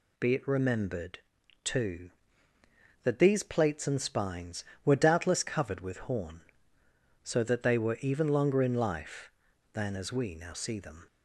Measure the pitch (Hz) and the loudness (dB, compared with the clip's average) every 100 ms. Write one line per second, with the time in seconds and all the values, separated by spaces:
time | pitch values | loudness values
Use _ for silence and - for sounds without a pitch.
0 | _ _ 120 127 - 135 131 113 98 87 | _ _ 0 0 0 0 0 0 -2 -6
1 | 85 - _ _ _ _ - 135 107 85 | -8 -16 _ _ _ _ -4 -2 -2 -6
2 | 90 _ _ _ _ _ _ _ _ _ | -14 _ _ _ _ _ _ _ _ _
3 | - 110 180 208 - - 156 151 - 139 | -2 6 6 6 -2 2 2 2 -2 -2
4 | - 117 98 87 87 - - - - 135 | -2 -2 -2 -4 -8 -12 -16 -2 2 6
5 | 160 170 185 170 - - 131 92 92 - | 6 6 2 0 -2 -4 -4 -6 -8 -10
6 | - 123 82 82 - _ _ _ _ _ | -6 -6 -6 -14 -20 _ _ _ _ _
7 | _ _ - 123 113 120 123 120 110 113 | _ _ -4 -2 0 0 2 2 0 -2
8 | 135 139 156 143 143 135 127 120 113 82 | -2 0 2 2 2 2 2 2 0 -2
9 | - - - _ _ _ _ - 104 98 | -8 -16 -18 _ _ _ _ -6 -6 -6
10 | 92 123 113 80 85 80 - 107 - 80 | -6 -6 -6 -8 -14 -10 -8 -8 -10 -20
11 | - _ | -20 _